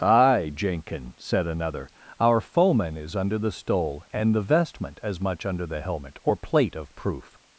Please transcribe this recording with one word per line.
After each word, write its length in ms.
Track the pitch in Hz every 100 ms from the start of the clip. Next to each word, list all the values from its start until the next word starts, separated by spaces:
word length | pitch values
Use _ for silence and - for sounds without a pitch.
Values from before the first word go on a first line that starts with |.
"Aye, 480 | 90 117 131 117 80
Jenkin," 580 | 73 98 85 - 82 62 -
said 280 | - 104
another, 420 | 85 82 82 76 67 _ - -
"our 220 | 117 117
foeman 560 | - - 185 131 85 80
is 180 | 78
under 220 | 95 98 107
the 140 | 107
stole 520 | - - 98 80 73 -
and 220 | 117 110
the 80 | 110
vestment 580 | 104 160 165 - 73 -
as 180 | 107 90
much 240 | 95 90
under 220 | 101 90 85
the 140 | 78
helmet 380 | 82 80 71 -
or 120 | - 101
plate 380 | - 156 110
of 200 | 80 76
proof. 440 | - 101 69 - _ _